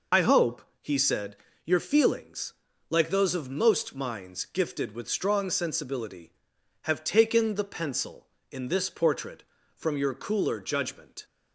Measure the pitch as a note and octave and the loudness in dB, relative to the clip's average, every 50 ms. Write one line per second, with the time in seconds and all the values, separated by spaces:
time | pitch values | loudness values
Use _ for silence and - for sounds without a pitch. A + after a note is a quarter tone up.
0 | _ _ F3+ F#3+ E3 F#3+ C#4 B3 D3 A#2+ A#2+ - - _ _ _ _ - D3 C3+ | _ _ 2 4 6 6 6 6 6 4 0 -6 -20 _ _ _ _ -2 -2 0
1 | - - C3 G#2 G#2 G2+ G2+ _ _ _ _ _ _ E3 F3+ E3+ - - - D4+ | 0 0 0 -2 -4 -8 -10 _ _ _ _ _ _ 0 0 0 2 2 4 4
2 | C#4+ G3 A#2 E2+ D#2+ - - - - - _ _ _ _ _ _ _ _ D3+ E3 | 4 4 2 0 -8 -14 -10 -10 -10 -10 _ _ _ _ _ _ _ _ 0 2
3 | D#3+ - F3 G3 G3+ F3 D#3 F3 C#3 B2+ C3+ D3 A3 A3+ - - - - - C3+ | 2 2 2 2 2 2 0 -4 -6 -6 -4 2 4 4 4 4 -2 -8 -6 -6
4 | C3+ B2 A2+ G#2 F#2 F#2 F#2 - - _ - F3+ F3 - - - C3 A2 G#2 A#2 | -4 -4 -4 -6 -10 -12 -10 -12 -12 _ -2 -2 -2 -2 -2 -4 -6 -4 -4 -10
5 | A#2 - - - - G3+ G#3 G3+ G3 F#3 - - F3 E3 - - D3 B2+ C#3 B2+ | -6 -6 -6 -2 0 0 0 0 0 -2 -2 -2 -2 -4 -4 -6 -4 -4 -4 -4
6 | A2+ G#2 F#2+ F2+ E2+ - _ _ _ _ _ _ _ _ _ _ - - D#3 - | -4 -8 -10 -14 -16 -20 _ _ _ _ _ _ _ _ _ _ -4 -4 -4 -2
7 | - - - G#3+ A3+ A3 A3+ A3+ A3 A3 G#3 F3+ - - - - E3+ D3 B2 - | -4 2 6 6 6 6 4 2 2 2 0 -2 -4 -6 -4 -4 -4 -4 -2 -4
8 | - G2 D#2+ - _ _ _ _ _ _ - C3 B2+ B2 D#3+ F#3+ F3+ - _ - | -6 -8 -10 -16 _ _ _ _ _ _ -8 -8 -4 -2 -2 -2 -2 -4 _ 2
9 | E3 D#3+ C#3+ - - G2+ E2 D#2+ _ _ _ _ _ _ _ _ - D#3+ D3 C#3 | 2 2 2 0 -6 -12 -12 -14 _ _ _ _ _ _ _ _ -4 -4 -2 0
10 | C#3 C#3 B2+ - - - G#3+ G#3 F3 C#3 A#2 G#2 F#2 - C#3+ C#3+ C3+ - - - | -2 -2 -2 -6 -4 -2 0 0 0 0 -2 -4 -4 -4 -4 -2 -4 -4 -8 -14
11 | D#2 - _ - - _ _ _ _ _ | -20 -18 _ -18 -18 _ _ _ _ _